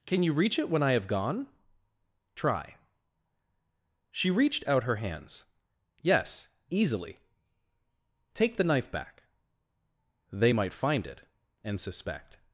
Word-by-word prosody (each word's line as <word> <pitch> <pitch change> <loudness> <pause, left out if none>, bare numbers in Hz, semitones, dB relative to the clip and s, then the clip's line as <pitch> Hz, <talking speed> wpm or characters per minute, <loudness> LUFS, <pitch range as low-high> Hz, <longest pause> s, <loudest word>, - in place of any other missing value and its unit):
"Can 185 -1 +2
you 165 -2 +3
reach 190 +9 +3
it 315 - 0
when 160 -3 +2
I 135 - +4
have 115 -6 +1
gone? 150 - -2 0.9
Try." - - -2 1.3
She 185 - +1
reached 275 +9 +2
out 135 -3 +4
her 120 -1 0
hands. 80 -8 -9 0.6
"Yes, - - +2 0.2
easily. 205 +5 0 1.1
Take 230 +1 +1
the 190 - +3
knife 145 -7 +1
back. - - -9 1.1
They 115 +5 +4
might 105 -5 0
find - - 0
it, - - -14 0.4
and 100 -3 -5
suspect." - - -5
145 Hz, 125 wpm, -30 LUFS, -, 1.3 s, I